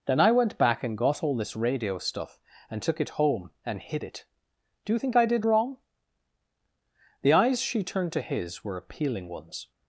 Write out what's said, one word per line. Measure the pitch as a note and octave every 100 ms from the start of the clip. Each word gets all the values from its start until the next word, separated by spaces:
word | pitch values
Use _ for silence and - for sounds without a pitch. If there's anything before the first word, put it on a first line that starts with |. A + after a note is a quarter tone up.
Then | - C3
I | G3
went | A#3+ A#3 -
back | B2 A#2
and | B2 G#2+
got | B2 D3
all | D3+
this | B2 G#2+
radio | A2 A#2 C3 G#2+ F#2
stuff | - - D#2+ - _ - -
and | A2
took | - D#3
it | D3+
home | - D3+ A2+ F2 _
and | - G2
hid | - D#3
it. | F#2+ - _ _ _ _ _ _
Do | -
you | A#3
think | C4+ A#3+
I | A#3
did | A#3
wrong?" | A3 A3 B3 C4 _ _ _ _ _ _ _ _ _ _ _ _ _ _
The | C3+
eyes | D#3+ A#3+ B3
she | - A3
turned | F#3 G3 F3
to | D#3
his | - B2 F2 -
were | G#2+ F#2
appealing | - - C#3+ G#2+ F2+
ones. | E2 E2 - - _